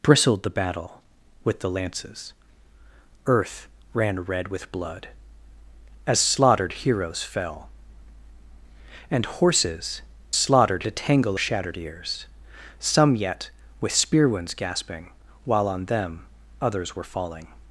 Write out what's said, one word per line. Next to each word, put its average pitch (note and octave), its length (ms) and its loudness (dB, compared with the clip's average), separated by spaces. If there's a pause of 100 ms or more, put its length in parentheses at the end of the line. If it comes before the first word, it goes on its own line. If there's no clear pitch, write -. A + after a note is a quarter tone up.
Bristled C3 380 6
the G#2+ 80 -4
battle F2+ 540 -6 (400)
with A2 160 0
the F#2+ 100 -2
lances; - 640 -6 (920)
earth A#2 400 0 (260)
Ran G#2 280 0
red F#2 260 -4
with G2 240 -10
blood, F2 380 -10 (1000)
as B2 120 2
slaughtered G#2+ 540 4
heroes F#2+ 480 -2
fell E2+ 480 -8 (1400)
And B2 160 0
horses, - 760 0 (280)
slaughtered A2+ 560 4
a G#2+ 60 -2
tangle B2 480 2
shattered F#2 380 -4
ears, E2 500 -10 (500)
Some D3 380 4
yet F#2+ 340 -4 (300)
with - 160 -2
spear D3+ 340 4
wounds F2+ 240 -4
gasping, F2 560 -8 (360)
while G#2 220 2
on F#2 180 -4
them F#2 420 -4 (340)
Others G2+ 340 -4
were E2+ 100 -8
falling. E2 420 -8 (240)